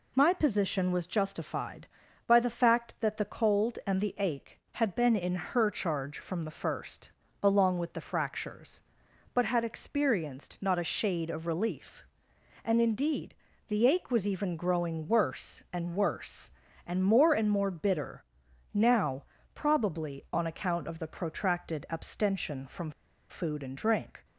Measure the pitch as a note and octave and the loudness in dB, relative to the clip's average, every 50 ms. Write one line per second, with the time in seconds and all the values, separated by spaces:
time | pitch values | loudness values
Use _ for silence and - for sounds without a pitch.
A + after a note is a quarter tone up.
0 | _ _ _ B3+ C#4 E4 F4+ - - C4+ F#3 G#3 G3 - - G3 F3+ F3+ F3+ F3+ | _ _ _ 4 4 4 4 2 2 2 2 2 0 2 0 0 0 2 0 0
1 | E3+ - - - G3 G3 - - D#3 - - C#3+ A#2+ G2 - - D#3+ - _ _ | -2 0 0 0 0 0 -4 -10 -8 -4 -4 -4 -4 -4 -8 -14 -16 -20 _ _
2 | _ _ _ _ _ - A#3 A#3+ A3+ A#3+ - - B3 A#3 A3+ A#3+ - - - _ | _ _ _ _ _ 6 6 6 6 2 0 4 4 4 4 4 0 -8 -6 _
3 | - G#3+ - - G#3 - - - A#3 G#3+ G3+ G3+ G#3+ A#3+ - - - G3+ F#3+ F#3+ | -2 -2 0 -2 -4 -4 -2 0 2 4 4 4 2 0 -2 -4 -2 -2 0 0
4 | G3+ G3+ - - G3+ F3 C#3+ C#3 _ - - _ _ _ - - A#3 G3+ - - | 0 -2 -2 -2 -2 -2 -2 -4 _ -18 -20 _ _ _ -2 -2 -2 0 2 2
5 | A#3+ A#3+ A3+ G#3 - F3+ F3+ F3+ - - - B3+ A3+ G#3 - - - F3+ D#3 C#3+ | 4 4 4 2 0 -2 -2 -2 -4 -2 0 0 0 2 0 -2 -2 -2 -2 -2
6 | C3+ C#3+ D3 - - - F#3 E3+ D#3+ D#3 - - - E3 C#3+ - - - - - | -4 -6 -10 -12 -8 -6 -4 -4 -4 -6 -6 -4 -2 -2 -2 -2 -6 -12 -16 -16
7 | - - _ _ _ _ _ _ - G3+ G3 G3+ F#3+ F#3 F3+ F3 F3 E3 _ E3 | -18 -20 _ _ _ _ _ _ 2 4 4 6 4 4 2 0 -4 -4 _ -10
8 | - - - E3 D3 C#3 - - - B2 F2+ - - - - - _ _ _ _ | -6 -2 -2 -2 -2 -2 -4 -8 -8 -8 -10 -12 -16 -18 -18 -20 _ _ _ _
9 | _ _ _ _ _ _ _ B3 A#3 G#3 A#3+ A#3+ A3+ A3+ - - - - - C#4+ | _ _ _ _ _ _ _ 0 0 2 2 0 0 0 -6 -8 -12 -6 -2 0
10 | D4 C#4 A#3 F3+ D#3 D3 C3 C#3 - - - - F#3+ G3 F3+ E3+ E3+ - - - | 2 2 2 0 0 -4 -8 -10 -12 -14 -12 -4 -2 0 0 0 0 -2 -2 0
11 | - G3+ F3+ E3+ E3 D#3 D3+ D#3+ D#3+ E3+ D#3+ E3+ G#3+ A3+ D3+ C#3 - - - - | 0 0 0 0 -2 -4 -4 -4 -2 -2 -2 0 0 -2 -2 -6 -12 -20 -20 -20
12 | - _ _ _ _ _ _ _ _ _ _ - _ - A3+ A#3 A#3 A3+ A3 G3+ | -20 _ _ _ _ _ _ _ _ _ _ -10 _ 0 2 4 4 2 2 0
13 | C#4 D#4 D#4 F#3+ - - - _ _ _ _ _ _ - G#3+ G#3 A3+ B3+ E4 F4+ | 0 0 0 -2 -4 -8 -16 _ _ _ _ _ _ -4 2 4 4 4 4 2
14 | - - B3+ A3 E3+ G3+ F#3+ E3+ G3 F#3 F3 D#3+ F3 F3+ F3+ F3 F3 E3+ E3 D#3+ | 0 0 0 0 2 0 -2 -2 -2 -4 -4 -2 0 0 2 2 0 -2 -2 -4
15 | D3+ D#3+ A3+ A#3 E3+ C3 B2 - - - - - - _ - F3 E3+ F3 E3+ F#3+ | -2 2 4 4 4 2 -2 -6 -8 -8 -8 -10 -12 _ -6 -4 -4 -4 0 0
16 | G3+ E3 A2+ - - - - - - - - _ _ _ _ - - - F3+ F#3 | 0 0 0 -4 -10 -10 -10 -10 -12 -14 -18 _ _ _ _ -20 -8 -4 -2 0
17 | F#3 G3 G#3+ B3 D4+ E4+ - - G#3+ G#3 G#3 G3+ G3 G3 F3+ D#3 - G3+ F#3 D#3 | 2 6 6 6 6 6 4 2 2 2 2 2 0 0 -2 -2 0 0 0 0
18 | C3 A2 - - _ _ _ _ _ _ - - _ _ - G3+ G#3+ A#3+ B3 A3 | -2 -6 -10 -16 _ _ _ _ _ _ -20 -20 _ _ 0 2 4 4 4 4
19 | E3+ C#3+ C3 C#3+ - _ _ _ _ _ _ - - D4 D4+ D4 A3 F#3+ D3+ D#3+ | 2 0 -4 -6 -10 _ _ _ _ _ _ -2 2 2 2 4 2 0 -2 -2
20 | D#3 D3 C#3 C#3 - - - F3+ E3 E3 E3 - - F#3 E3+ E3+ - - E3 D#3+ | -6 -6 -6 -10 -10 -4 -2 -2 -2 -2 -4 -2 -2 -2 0 0 -2 -6 -6 -6
21 | D#3+ - - - F#3 D#3+ - - - F#3+ F3 F3 - - E3 D3 - - D#3+ D#3+ | -8 -10 -6 -6 -6 -6 -4 -2 0 0 0 0 -2 -6 -6 -6 -4 -6 -6 -6
22 | - - - - G#3+ G3+ F#3+ F3+ - - D3 C3 C3+ - - - E3 D#3 - _ | -6 -10 -2 0 0 0 2 -2 -4 -6 -6 -8 -8 -10 -8 -8 -8 -8 -8 _
23 | _ _ _ _ _ _ - - F3+ D#3 D3+ D3 C#3 B2+ C3+ - - A3 A3 E3 | _ _ _ _ _ _ -8 -4 -4 -2 -2 -4 -6 -8 -8 -2 0 0 0 0
24 | A#2 - _ - _ _ _ | -2 -8 _ -20 _ _ _